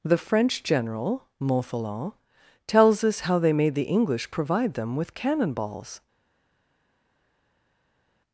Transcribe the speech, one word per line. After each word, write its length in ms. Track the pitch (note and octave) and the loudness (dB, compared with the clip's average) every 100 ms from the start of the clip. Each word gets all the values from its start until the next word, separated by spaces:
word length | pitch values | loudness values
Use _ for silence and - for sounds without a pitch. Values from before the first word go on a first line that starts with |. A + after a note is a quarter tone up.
The 140 | D#3 E3+ | 2 0
French 460 | - G#3+ B3 - | 2 2 2 -2
General, 640 | - C#3+ A2+ A2 C3+ C4 _ _ | -2 0 0 -4 -4 -6 _ _
Montholon, 720 | C3+ B2+ B2 A#2+ A2 G#2 E3+ - _ _ _ _ | 0 0 -2 -6 -4 -6 -8 -10 _ _ _ _
tells 380 | - A3 A3 G#3 | 2 6 6 4
us 180 | A3 G#3 | 0 -2
how 160 | D#3+ F3+ | -2 2
they 160 | E3 | 4
made 220 | D3+ D3+ | 4 2
the 80 | C#3 | 0
English 480 | - F#3+ G#3+ A#2 - | 0 0 2 -2 -4
provide 420 | - D3 F#3 B3 | -6 -2 -2 -2
them 220 | B2 A2+ | -4 -4
with 180 | C3 E3+ | -4 -6
cannon 400 | - B3+ D#4 F#3+ | -6 -4 -2 -2
balls. 480 | A#2 G#2 G#2 - - _ _ _ _ _ _ _ _ _ _ _ _ _ _ _ _ _ _ _ _ _ _ _ | -2 -6 -8 -14 -20 _ _ _ _ _ _ _ _ _ _ _ _ _ _ _ _ _ _ _ _ _ _ _